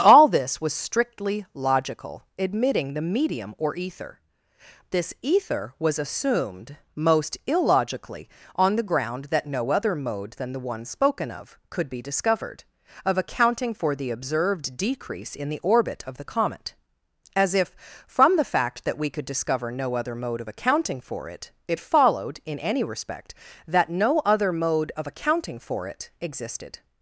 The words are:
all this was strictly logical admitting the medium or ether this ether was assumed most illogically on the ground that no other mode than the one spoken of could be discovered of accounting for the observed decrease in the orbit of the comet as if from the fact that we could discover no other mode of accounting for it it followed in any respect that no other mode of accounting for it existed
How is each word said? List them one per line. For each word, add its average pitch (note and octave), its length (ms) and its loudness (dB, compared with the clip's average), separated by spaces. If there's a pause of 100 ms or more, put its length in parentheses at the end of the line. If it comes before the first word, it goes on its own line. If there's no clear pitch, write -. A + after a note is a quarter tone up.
all C#4 240 12
this D3 320 0
was D#3 140 -2
strictly G#3 800 -4
logical C3 720 -2 (140)
admitting F#3+ 560 0
the D3+ 80 -2
medium F3+ 560 -2
or D3+ 160 -2
ether F3+ 440 -8 (720)
this F3+ 280 -2
ether B2+ 580 0
was D#3 200 0
assumed C#3+ 800 -2 (180)
most D#3 500 2
illogically C3+ 840 0 (260)
on F#3+ 220 4
the A3+ 100 -2
ground C3+ 440 -2
that D#3 160 2
no C3 240 -2
other G3 220 2
mode A2+ 420 -4
than B2+ 180 -6
the C3 80 -6
one A#2+ 240 -8
spoken A3 440 0
of F#2 300 -14 (120)
could D#3 180 -4
be B2 120 -8
discovered C#3+ 640 -2 (420)
of F3+ 120 2
accounting A#3 560 0
for D3 240 0
the C3+ 140 -4
observed C#3+ 680 -2
decrease F3+ 580 -6
in C#3+ 140 -6
the D#3 100 -4
orbit G3 480 2
of C3 100 -10
the C#3+ 80 -10
comet F3+ 500 -4 (600)
as G3 180 2
if F#3+ 220 0 (320)
from E4 300 6
the D4+ 80 2
fact B2 400 -2
that B2 120 -2
we D3+ 120 -2
could C#3 160 -6
discover B2+ 480 -4
no B2+ 240 -2
other A#2+ 180 -4
mode A#2+ 240 -4
of A2 100 -8
accounting F#3+ 540 0
for D#2 260 -8
it - 240 -14 (160)
it E3+ 120 -2
followed D3+ 680 2
in D3+ 140 -6
any A3+ 240 -2
respect G#2+ 500 -8 (340)
that E3+ 220 4
no G#3+ 300 2
other G3+ 340 2
mode E3 420 0
of D3+ 120 -6
accounting D4 500 -4
for G2+ 300 -6
it - 240 -12 (100)
existed B2+ 600 -10 (200)